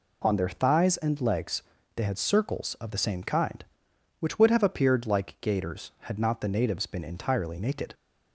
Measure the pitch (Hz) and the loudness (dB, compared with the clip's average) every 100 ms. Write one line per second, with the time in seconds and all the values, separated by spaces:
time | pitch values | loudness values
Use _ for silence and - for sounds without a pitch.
0 | _ _ 110 104 92 - 127 156 185 - | _ _ 0 2 0 0 2 4 2 2
1 | 151 143 120 87 - - _ _ _ - | -2 0 0 0 -2 -10 _ _ _ -4
2 | 101 98 - 208 214 - - - 113 - | -2 -2 0 0 0 -4 -6 -8 -8 -4
3 | 113 90 - 160 143 - - _ _ _ | -2 -4 -2 -2 -2 -6 -18 _ _ _
4 | _ _ 156 - 220 226 196 - 131 127 | _ _ -6 4 4 6 2 4 4 4
5 | 117 101 95 - 110 98 87 80 - _ | 2 0 0 -4 0 0 -2 -8 -12 _
6 | - 104 113 117 104 101 120 87 - 92 | -6 -2 0 0 -2 0 0 0 -4 -6
7 | 78 87 - 127 82 85 117 139 - - | -6 -6 -2 0 -2 -4 -4 -4 -8 -10
8 | _ _ _ | _ _ _